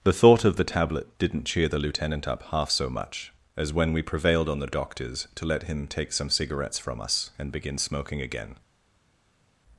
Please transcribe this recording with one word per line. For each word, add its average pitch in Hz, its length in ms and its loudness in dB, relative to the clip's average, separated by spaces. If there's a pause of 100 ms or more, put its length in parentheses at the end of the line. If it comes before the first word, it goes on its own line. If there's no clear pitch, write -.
The 95 100 6
thought 117 320 10
of 98 100 6
the 92 80 0
tablet 80 560 -2
didn't 73 260 -2
cheer 82 220 2
the 76 100 0
lieutenant 76 500 -4
up 62 220 -4
half 76 220 -2
so - 180 0
much - 460 -8 (240)
as 76 160 -2
when 82 180 2
we 80 100 2
prevailed 82 460 2
on 71 120 -2
the 69 60 -4
doctors 65 720 -6
to - 80 -8
let 80 200 -2
him 73 240 -4
take - 260 -6
some 73 160 -4
cigarettes 71 480 -4
from 60 240 -8
us - 360 -4
and 71 140 -6
begin 71 260 -6
smoking 71 440 -4
again. 58 340 -8 (1200)